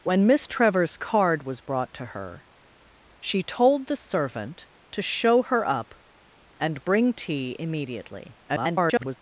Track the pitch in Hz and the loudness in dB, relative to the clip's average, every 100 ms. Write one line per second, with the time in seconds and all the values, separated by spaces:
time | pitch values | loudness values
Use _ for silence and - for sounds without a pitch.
0 | 180 185 208 294 - - 226 185 170 - | 2 4 6 4 2 2 2 4 0 -2
1 | - 214 185 160 131 127 - 131 123 - | 0 2 2 0 -4 -10 -4 -4 -4 -8
2 | 123 101 95 87 _ _ _ _ _ _ | -12 -10 -10 -12 _ _ _ _ _ _
3 | _ _ - 196 - - 247 285 269 294 | _ _ -4 -2 -4 4 4 4 -2 -6
4 | - 180 139 117 104 170 - _ _ - | -2 -2 -2 -6 -10 -12 -20 _ _ -6
5 | 196 - 226 240 240 240 - 131 - - | -4 2 4 4 4 0 0 -2 -4 -16
6 | _ _ _ _ _ _ 156 147 - 202 | _ _ _ _ _ _ -4 -2 0 2
7 | 247 - - 143 127 - 165 160 131 117 | 2 0 -6 -6 -6 -8 -6 -6 -6 -8
8 | - 101 - - - 143 127 170 165 240 | -10 -14 -14 -20 -6 -2 0 0 2 0
9 | 131 131 | -4 -8